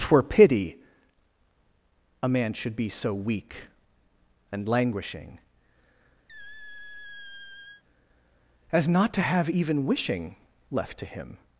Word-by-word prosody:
'Twere - - +6
pity 120 - +6 1.5
a 130 - +1
man 125 -4 0
should 120 0 -6
be 115 -2 -3
so 100 - -3
weak 100 0 -7 0.8
and 100 +1 -7
languishing, 120 -4 -2 3.3
as 165 -1 +3
not 190 +6 +3
to 195 - 0
have 175 -2 +1
even 160 -5 -1
wishing 85 -4 -2 0.3
left - - -5
to - - -9
him. - - -14
125 Hz, 100 wpm, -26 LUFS, 105-170 Hz, 3.3 s, Twere